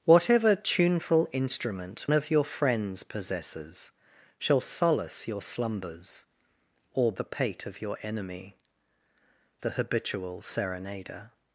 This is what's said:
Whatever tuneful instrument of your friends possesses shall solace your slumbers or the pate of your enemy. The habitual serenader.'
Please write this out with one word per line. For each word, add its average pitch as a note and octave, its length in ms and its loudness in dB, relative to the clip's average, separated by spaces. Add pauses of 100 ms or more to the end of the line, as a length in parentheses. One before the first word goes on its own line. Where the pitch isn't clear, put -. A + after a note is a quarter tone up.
Whatever G#3+ 520 8
tuneful F3 760 2
instrument G#2 800 -4
of D3 180 2
your D3+ 140 4
friends A2 640 0
possesses F2 880 -6 (440)
shall C#3 220 2
solace B2 680 0
your G#2 160 -4
slumbers F#2 840 -6 (680)
or A#2+ 200 2
the G2 120 -6
pate - 400 -4
of - 160 -10
your G#2+ 220 -6
enemy. G2 540 -6 (1040)
The A#2 80 -2
habitual G2 720 -4
serenader.' F#2+ 880 -6 (240)